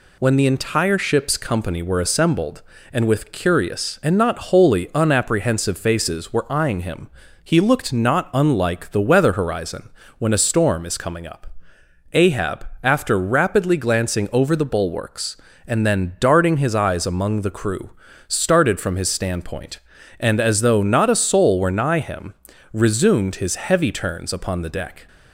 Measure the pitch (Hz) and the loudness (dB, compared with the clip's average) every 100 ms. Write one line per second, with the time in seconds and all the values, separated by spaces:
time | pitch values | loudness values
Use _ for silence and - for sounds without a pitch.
0 | _ _ 131 135 135 131 - 151 185 196 | _ _ 2 4 2 0 -2 -2 0 0
1 | - 147 - - - 113 107 85 85 90 | 2 0 0 -8 -2 -4 -2 -6 -2 -2
2 | 87 - 165 107 78 - - - - 123 | 0 0 0 0 -4 -10 -20 -20 -8 -2
3 | 113 107 - - 180 165 90 - - - | 0 0 -2 -4 0 0 0 -6 -10 -6
4 | 151 190 233 - - 185 180 95 90 151 | -2 2 0 -2 2 6 6 4 0 0
5 | 160 131 - 110 117 110 - 90 113 113 | 2 2 0 -2 0 -2 -2 -2 0 0
6 | - 82 - 113 - 143 156 92 90 - | -2 -6 -4 -4 -2 -2 -2 -2 -6 -10
7 | 104 - - - - 160 208 254 - 120 | -14 -20 -20 -20 2 2 4 2 0 0
8 | 117 165 - 131 151 113 90 87 - 104 | 2 0 -2 0 2 2 0 -2 -2 -2
9 | 104 185 147 92 85 82 82 - - - | 4 4 4 2 -4 -4 -8 -12 -16 -20
10 | - _ 113 104 - 165 160 82 85 - | -20 _ 0 0 2 2 2 0 -4 -8
11 | 90 85 82 - - - - - _ _ | -8 -10 -14 -14 -14 -14 -16 -20 _ _
12 | - - 180 127 80 - - - 123 147 | -4 2 4 2 -4 -6 -12 -4 -2 0
13 | - 101 92 131 185 214 180 175 120 113 | 0 0 2 0 2 0 2 0 2 0
14 | 113 110 101 123 135 160 139 104 95 82 | 0 -2 0 0 0 0 0 0 -2 -4
15 | - - - - - - - 113 107 98 | -10 -10 -12 -12 -20 -20 -4 0 2 2
16 | 90 90 123 160 170 156 139 107 101 87 | -2 0 4 6 4 0 0 0 0 0
17 | 92 90 101 107 98 - 104 92 - - | -2 -2 -2 -2 -4 -6 -6 -6 -10 -18
18 | - - - - - 165 139 95 101 92 | -20 -20 -8 -6 2 4 4 0 -2 -2
19 | 92 - 95 90 - 78 - - _ - | -4 -4 -4 -6 -8 -12 -12 -18 _ -20
20 | - - 117 110 113 104 120 110 101 123 | -20 -4 0 2 2 2 2 2 2 2
21 | 226 226 - 196 160 92 92 95 135 165 | 2 0 2 4 4 2 0 0 -2 -2
22 | 139 - 98 - - - - 110 113 110 | -4 -12 -14 -20 -20 -20 -10 2 2 4
23 | 202 151 95 - 92 - - 185 143 - | 4 4 0 -4 -6 -6 -4 -2 -2 -4
24 | 92 85 87 87 - 90 80 90 87 - | -8 -8 -10 -8 -6 -6 -6 -8 -10 -16
25 | - _ _ | -20 _ _